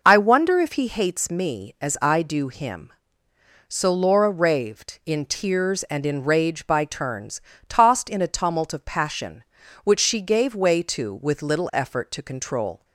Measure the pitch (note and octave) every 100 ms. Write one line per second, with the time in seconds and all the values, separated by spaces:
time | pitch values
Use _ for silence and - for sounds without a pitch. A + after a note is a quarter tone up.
0 | F#3 G#3 G#3 B3+ E4+ F4+ E4 - B3 A3+
1 | F#3 F3+ - F3 F#3 G#2+ G2+ - C#3+ -
2 | C#3+ D#3+ D#3 D3+ C3+ - C#3 F2 C#2+ _
3 | _ _ _ _ _ _ _ - F#3+ F3+
4 | F#3 G3+ G#3 F3 E3+ D3 A2 A2 - -
5 | - D3+ D3 - G3 F#3 F#3 F#3+ - D3
6 | D3 C#3+ C3+ D#3+ D#3+ D#3+ - D#3 D3 -
7 | C3+ G#2+ A2+ - - - _ - A#3 B3
8 | - G#3 E3+ - F3 E3 D#3+ D3 - E3+
9 | D3+ - G2 F#2 _ _ - - - G#3
10 | - A3+ F#3 G#3+ C4 A3 F#3 E3+ E3+ -
11 | A2 G2 C#3+ D3 D3 D3+ F3+ - C3 B2+
12 | - - - C3 - B2+ G2+ E2+ _